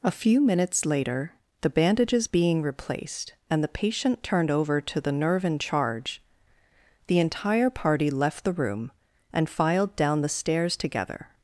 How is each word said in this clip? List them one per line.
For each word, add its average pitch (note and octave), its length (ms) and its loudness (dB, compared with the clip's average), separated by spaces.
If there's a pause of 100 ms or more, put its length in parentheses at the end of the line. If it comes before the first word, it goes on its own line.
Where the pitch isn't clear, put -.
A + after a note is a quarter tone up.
A G3+ 80 0
few A#3 300 2
minutes F3+ 420 2
later, C#3 500 -2 (280)
the D#3+ 80 2
bandages A3+ 560 2
being E3+ 400 2
replaced - 720 -8 (160)
and D#3 140 2
the - 160 -6
patient A3+ 460 -2
turned E3 280 0
over D3 300 0
to - 180 -6
the C#3+ 140 -2
nerve E3+ 320 0
in D#3+ 120 0
charge, B2 640 -4 (880)
the F3 120 4
entire G#3 500 2
party D3+ 420 0
left C#3+ 320 -2
the F#3+ 80 0
room A#2 400 -4 (400)
and D#3+ 180 0
filed F#3 460 0
down D3+ 260 0
the C#3+ 60 -2
stairs E3 480 -2
together. - 540 -6 (140)